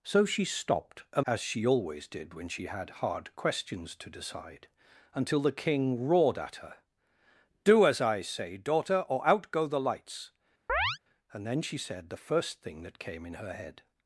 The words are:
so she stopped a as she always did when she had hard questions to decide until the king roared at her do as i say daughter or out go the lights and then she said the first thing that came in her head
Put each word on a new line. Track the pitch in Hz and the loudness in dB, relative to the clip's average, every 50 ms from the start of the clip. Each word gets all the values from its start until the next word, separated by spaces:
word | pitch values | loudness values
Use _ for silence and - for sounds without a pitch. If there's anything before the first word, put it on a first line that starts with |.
| _ | _
so | - - 202 208 | 4 4 4 4
she | 196 - - 190 | 4 2 -2 -2
stopped | - - - - - 123 80 - _ - - - _ - | -2 -4 -6 0 0 0 0 0 _ -20 -20 -20 _ 0
a | 139 139 | 0 2
as | - 117 104 | 2 0 -2
she | - - - 117 107 | -2 -4 -4 0 4
always | 123 135 127 98 78 76 76 71 | 4 4 4 2 -2 -8 -10 -12
did | - - - 78 80 85 | -10 -10 -10 -10 -10 -12
when | 82 85 82 | -10 -8 -8
she | - - 92 | -8 -8 -8
had | 80 90 98 92 - - - | -6 -6 -6 -8 -8 -6 -4
hard | - 104 85 82 82 - _ | -2 -2 -2 -4 -6 -12 _
questions | - - 160 143 - - - - 90 85 80 - | -2 -2 0 0 -2 -6 -8 -10 -10 -8 -12 -14
to | _ - - | _ -16 -16
decide | - 90 - - - 82 80 82 76 - - _ _ _ _ _ - - _ _ _ | -14 -12 -12 -10 -10 -10 -12 -12 -16 -18 -20 _ _ _ _ _ -20 -20 _ _ _
until | 139 131 - 156 147 | -4 -2 0 0 2
the | 139 147 | 2 2
king | 139 - - 170 147 139 135 131 127 117 123 | 0 2 0 0 2 2 2 0 0 0 0
roared | 139 170 180 160 127 110 - | 2 4 6 6 4 2 0
at | 76 - - | -8 -10 -10
her | - - - - - _ _ _ _ _ _ _ _ _ _ _ _ _ _ _ _ _ | -14 -16 -16 -18 -20 _ _ _ _ _ _ _ _ _ _ _ _ _ _ _ _ _
do | 196 220 226 196 | 8 8 10 10
as | 156 127 - | 8 6 4
i | 131 113 107 98 85 | 2 2 2 0 -4
say | - - - 101 85 92 | -8 -8 -8 -8 -8 -10
daughter | 98 101 143 156 160 - - 190 185 - - | -8 -2 0 0 0 2 2 0 0 0 0
or | 131 131 135 | -4 2 6
out | 156 190 214 - _ | 6 6 6 4 _
go | - 160 160 | -2 -2 0
the | 147 143 139 | 0 0 0
lights | 131 127 110 - _ - - - - - _ _ _ _ _ _ _ - 523 679 831 1077 1077 - _ _ _ _ _ _ | 0 0 -2 -2 _ -14 -14 -14 -14 -16 _ _ _ _ _ _ _ -2 0 0 0 0 -2 -6 _ _ _ _ _ _
and | - 113 101 | -12 -8 -4
then | 110 127 156 | -2 -2 -2
she | 165 - - | -2 -4 -6
said | 135 - - 95 90 87 87 | -8 -6 -8 -8 -10 -8 -10
the | - | -12
first | - - - 151 - - - - _ | -12 -4 0 0 0 0 0 -10 _
thing | _ - 76 80 85 | _ -12 -12 -10 -12
that | 87 - - | -14 -14 -12
came | - - 85 82 85 | -10 -10 -8 -8 -10
in | 85 85 | -10 -10
her | - 110 95 90 | -10 -10 -10 -10
head | 92 85 78 - - _ _ _ _ _ | -10 -12 -14 -16 -18 _ _ _ _ _